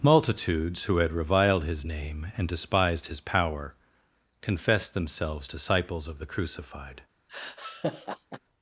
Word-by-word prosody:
Multitudes 105 - +4
who 100 -5 +2
had 85 -1 +3
reviled 95 +3 +4
His 80 -1 -4
name 75 +2 -7
and 95 -5 -1
despised 85 0 +2
His - - -5
power 75 -6 -1 0.7
confessed - - +2
themselves 75 -4 -2
disciples 85 -3 0
of 80 -3 -11
the - - -9
Crucified. - - -7
85 Hz, 110 wpm, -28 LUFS, 80-95 Hz, 0.7 s, Multitudes